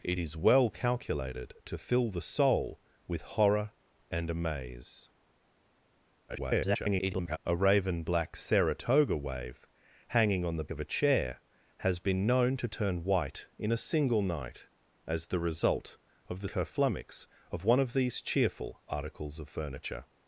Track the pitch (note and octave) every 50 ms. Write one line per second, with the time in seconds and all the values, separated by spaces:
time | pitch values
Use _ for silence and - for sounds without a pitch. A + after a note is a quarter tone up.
0 | - F2+ F2+ F2+ E2+ D#2 D#2 D#2+ E2 G#2+ A#2+ C3+ B2+ G#2+ - - - B2 B2 B2
1 | - - E2 C#2+ C2+ C2 B1+ B1 B1 - - - _ - F2+ E2 - - B2 B2+
2 | B2 A2+ F#2 F2 - - - - C#3 C3+ A2+ D#2+ C2 A#1 - _ _ _ _ _
3 | _ - F2 E2 - - - - G#2+ G2+ G#2 G#2 G#2 G#2+ _ _ _ _ _ _
4 | _ _ - E2+ E2+ E2 E2 E2+ E2 E2 D2+ C#2 C2 B1 B1 A#1+ B1 - - -
5 | - - _ _ _ _ _ _ _ _ _ _ _ _ _ _ _ _ _ _
6 | _ _ _ _ _ _ - - C2+ C2 - F#2+ C#2 G2 G2+ - - G#2 G2 F#2
7 | F#2+ F#2+ F#2 F#2+ F2 E2 E2+ - _ - F2 E2+ G2 G2 G2+ G#2 F2+ F#2+ F2 E2+
8 | E2 F2 F2 E2+ D#2+ - - - - - A2 G2+ F2+ D#2+ D2 - - - B2+ D3+
9 | D3 A2 F2 D2+ C#2+ C#2 C2 B1+ B1 B1+ A#1+ - - _ _ _ _ _ - _
10 | _ _ - A#2+ A2 G#2 G2 F2+ F2 E2+ E2 D#2 D2+ - D#2+ C#2+ D2+ - - -
11 | C#3+ C#3+ C#3 G2 C#2 B1 B1+ - _ _ _ _ _ _ _ - - F#2+ F2+ F2
12 | _ G2 F#2+ F#2+ G2 A2+ B2+ B2+ B2 B2+ C3+ B2+ - A2 - - A2 G2 F#2 F2
13 | E2 F#2 G2 F2 D2+ C#2 - - - _ _ - - G#2+ A#2 A2+ - - - D#3
14 | D3 B2 A#2 G#2+ G2+ F#2 E2+ D2 B1+ A#1+ - - - _ _ _ _ _ _ _
15 | _ - E2 E2 - - - F2 E2+ E2+ D#2+ - - G#2 D#2+ B1 - - - _
16 | _ _ _ _ _ - F2+ F#2 G2 F#2+ - F#2+ E2+ - - - C#3 C3 F#2 C2+
17 | A#1 - - - - _ _ - _ _ - E2+ F2+ G#2 A#2+ C3+ C3+ B2 A#2+ C3+
18 | C3 B2 - - - - - C#3+ B2 F#2+ - - B1 A1+ A1 - _ - D2 D2
19 | C#2+ D2 - - D2+ D2 D2 D#2+ D2+ - - E2 D#2 C#2+ C2+ C#2 - - A#1+ A#1+
20 | B1 _ _ _ _